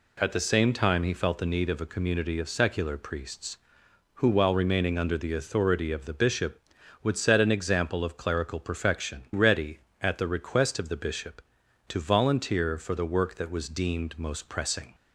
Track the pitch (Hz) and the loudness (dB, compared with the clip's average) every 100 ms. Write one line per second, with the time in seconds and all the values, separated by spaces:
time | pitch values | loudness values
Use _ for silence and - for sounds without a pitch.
0 | _ - 95 90 - 110 117 120 101 90 | _ -4 -2 0 2 4 4 4 2 4
1 | 87 87 92 85 87 87 87 82 82 - | 0 0 0 0 0 0 0 -2 -4 -4
2 | 90 87 85 82 80 - 117 - 78 71 | -2 -2 -2 -4 -4 0 0 2 -4 -6
3 | - 76 67 - - - _ _ _ _ | -8 -10 -10 -12 -12 -14 _ _ _ _
4 | _ - 127 101 95 92 92 95 87 87 | _ 0 4 6 4 4 2 2 2 0
5 | 85 82 82 80 - 110 95 90 80 76 | 0 -2 -2 -4 -2 0 2 2 0 -4
6 | 73 76 120 - 80 - _ _ - - | -8 0 0 0 -6 -6 _ _ -20 -6
7 | 110 101 - 110 107 104 92 92 85 90 | -4 0 4 6 6 2 2 0 2 -2
8 | 85 - - 85 82 82 - 87 101 85 | -4 -4 -2 0 -2 -6 -8 -2 0 0
9 | - 67 64 98 110 98 76 78 _ _ | -6 -12 -8 4 4 4 -2 -10 _ _
10 | 95 - 90 87 - 123 131 - 80 80 | -4 -2 -2 -4 0 0 0 -2 -6 -6
11 | 76 - - - _ _ _ _ _ 92 | -4 -6 -10 -18 _ _ _ _ _ -6
12 | 78 104 131 139 - 95 82 80 - 85 | 2 4 4 0 0 0 0 -2 -4 -4
13 | 85 90 92 - 85 85 78 80 90 82 | 0 0 0 -4 -6 -6 -6 -4 -2 -2
14 | 82 80 80 76 - - 73 - 76 - | -4 -6 -6 -6 -8 -6 -4 -6 -10 -20
15 | _ | _